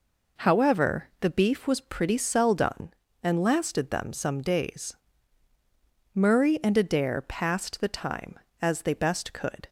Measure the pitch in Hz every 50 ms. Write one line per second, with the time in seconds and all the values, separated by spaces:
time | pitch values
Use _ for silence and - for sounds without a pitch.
0 | _ _ _ _ _ _ _ - - 196 165 214 262 294 254 170 147 - - -
1 | - _ _ _ - 180 - - 190 214 269 - - 277 262 - _ _ - -
2 | 175 165 220 254 - - - 233 233 233 208 156 - - - - - 165 _ _
3 | _ _ _ _ - 175 170 170 - 226 269 339 320 - - - 135 - - -
4 | - 110 110 - - 156 139 139 131 180 180 170 - - - - - - - _
5 | _ _ _ _ _ _ _ _ _ _ _ _ _ _ _ _ _ _ _ _
6 | _ _ _ 196 190 202 220 247 277 302 311 302 - 220 202 220 202 160 - 147
7 | 139 131 120 - - - - - 175 165 175 190 - - - - - 202 - -
8 | - 143 - - - - - - _ _ _ _ - 170 160 - - 170 147 -
9 | 165 160 180 - - - - - - - - - - -